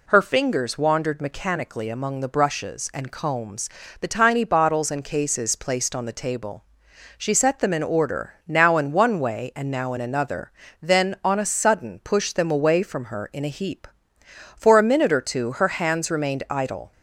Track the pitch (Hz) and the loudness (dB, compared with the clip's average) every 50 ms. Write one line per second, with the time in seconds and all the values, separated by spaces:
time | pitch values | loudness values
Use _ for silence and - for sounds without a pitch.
0 | _ - - 202 185 - - 262 277 269 214 139 123 113 - - 147 156 156 160 | _ 4 4 4 4 4 0 0 2 2 -2 -2 -2 -4 -4 0 0 2 2 2
1 | 156 156 147 151 147 139 - - - 196 175 156 135 _ - 120 110 110 113 127 | 0 -2 -4 -4 -6 -8 -8 -6 -4 -4 -4 -4 -6 _ -8 -8 -6 -6 -6 -6
2 | 135 135 139 135 135 127 - 147 147 143 - - - 95 67 - - - - 147 | -6 -6 -4 -6 -6 -4 2 2 2 2 2 -6 -10 -10 -10 -10 -12 -10 -8 -10
3 | 131 127 - - - 151 135 120 113 107 98 - - - - - - - - - | -10 -10 -10 -6 -4 -4 -4 -4 -6 -10 -10 -10 -10 -10 -12 -18 -20 -20 -10 -10
4 | - 170 - 208 226 233 233 240 226 220 175 165 160 160 156 156 156 - 151 143 | -8 -6 2 4 4 4 4 2 2 4 4 4 4 4 2 0 -2 -2 -4 -6
5 | 139 - 160 147 147 143 - - 117 110 - _ - - 131 127 - - - 131 | -6 -4 -2 -2 -2 -2 -2 -4 -2 -4 -4 _ -4 -4 -4 -2 -2 -4 -4 -6
6 | 120 113 113 - - 131 127 120 107 104 98 - _ _ _ _ _ _ _ - | -8 -8 -8 -6 -6 -6 -6 -6 -8 -12 -14 -14 _ _ _ _ _ _ _ -20
7 | - - - _ - - 208 - - 262 269 - - 196 175 156 156 - 165 160 | -20 -20 -16 _ -2 0 0 2 2 2 2 2 -2 0 0 -2 -2 0 0 0
8 | 156 - 95 67 57 - - _ _ - 156 160 165 170 165 160 143 143 147 180 | 0 0 -2 -6 -6 -10 -14 _ _ -2 4 6 6 6 6 4 0 0 2 2
9 | 220 247 220 170 135 120 110 107 123 131 _ 143 139 139 135 127 131 127 123 120 | 2 4 2 0 -2 -2 -2 -4 -8 -10 _ -8 -6 -4 -4 -4 -4 -4 -4 -4
10 | 120 120 131 143 143 - 95 80 - - _ _ - - _ _ - 160 185 185 | -4 -4 -2 -2 -2 -2 -4 -8 -8 -12 _ _ -20 -20 _ _ 0 2 2 2
11 | 185 190 190 - - 190 196 208 208 - - - - 214 220 170 127 110 90 92 | 2 0 -4 -4 -2 -2 0 0 -2 -4 -4 0 2 2 2 2 -2 -12 -12 -12
12 | _ - - 104 - - - - 170 165 151 143 143 156 165 175 208 - - 143 | _ -2 0 0 0 0 -2 -2 0 0 0 2 4 4 4 2 0 -2 -6 -10
13 | 120 - 117 104 104 - - 143 143 147 139 - 190 185 - _ - - _ _ | -8 -8 -8 -8 -8 -8 -8 -8 -8 -8 -6 -6 -6 -8 -8 _ -16 -20 _ _
14 | _ _ _ _ _ - - - - - - - - 220 220 220 214 220 262 311 | _ _ _ _ _ -20 -20 -20 -20 -20 -20 4 6 8 8 8 8 6 4 4
15 | 311 208 156 131 - - - 135 120 117 135 - 190 180 - - 180 160 160 165 | 4 4 4 2 0 -2 -4 -2 -2 -2 0 0 0 0 0 -2 -2 0 0 -2
16 | 160 - 165 151 147 139 135 135 - - - 139 135 123 98 90 - - _ _ | -2 -2 -2 -2 0 -2 -2 -4 -4 -4 -4 -4 -2 -4 -6 -10 -12 -16 _ _